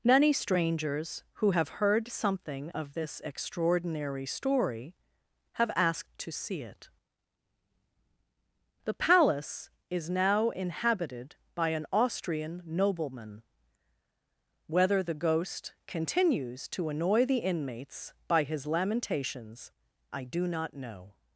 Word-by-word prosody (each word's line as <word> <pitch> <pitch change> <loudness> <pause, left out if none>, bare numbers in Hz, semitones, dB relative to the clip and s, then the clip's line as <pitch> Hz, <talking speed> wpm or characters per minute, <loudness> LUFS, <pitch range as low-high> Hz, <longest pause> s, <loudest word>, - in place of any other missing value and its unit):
Many 270 +5 +8
strangers 165 - 0
who 210 -2 +3
have 165 -2 0
heard 210 +3 +3
something 180 - -3
of 155 -4 -6
this 160 -1 -5
extraordinary 155 -3 -1
story, 170 - -1 0.6
have 235 -1 +2
asked 165 -3 +1
to - - -6
see - - -4
it. - - -14 1.9
The - - -1
palace 300 - +4 0.2
is 175 -2 -3
now 200 +5 +3
inhabited 175 - -2 0.2
by 165 -2 +1
an 155 -2 -2
Austrian 175 -7 0
nobleman, 155 - -2 1.3
whether 185 +4 +4
the 170 -2 -3
ghost 160 +3 -1
continues 160 - 0
to 165 -4 -3
annoy 185 +11 +3
the 260 -1 +2
inmates 140 - -4 0.2
by 165 -2 +5
his 150 -1 -5
lamentations 150 - -2 0.4
I 135 -2 -5
do 175 +8 -2
not 160 -3 -3
know. 100 -8 -11
165 Hz, 110 wpm, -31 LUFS, 145-195 Hz, 1.9 s, Many